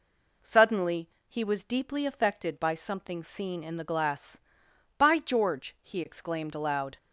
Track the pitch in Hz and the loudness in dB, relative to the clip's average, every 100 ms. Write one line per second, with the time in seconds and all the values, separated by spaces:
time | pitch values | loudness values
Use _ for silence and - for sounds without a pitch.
0 | _ _ _ _ - 226 220 214 175 170 | _ _ _ _ 4 6 8 4 0 -2
1 | 165 _ _ 233 208 208 - 247 269 285 | -6 _ _ -4 -2 -2 -2 -4 -2 -4
2 | 285 - 208 - 175 151 165 160 - 190 | -4 0 0 0 -6 -2 -2 -2 -6 -8
3 | - 175 165 - 190 175 160 165 160 160 | -6 -10 -10 -8 -6 -6 -8 -8 -4 0
4 | 151 143 - - _ _ _ _ _ _ | 0 -2 -10 -20 _ _ _ _ _ _
5 | 294 320 - 247 202 139 - _ - 185 | 4 4 2 2 2 0 -8 _ -8 -6
6 | 156 - - 165 156 151 151 143 135 - | -6 -8 -4 -4 -4 -4 -2 -2 -4 -10
7 | _ | _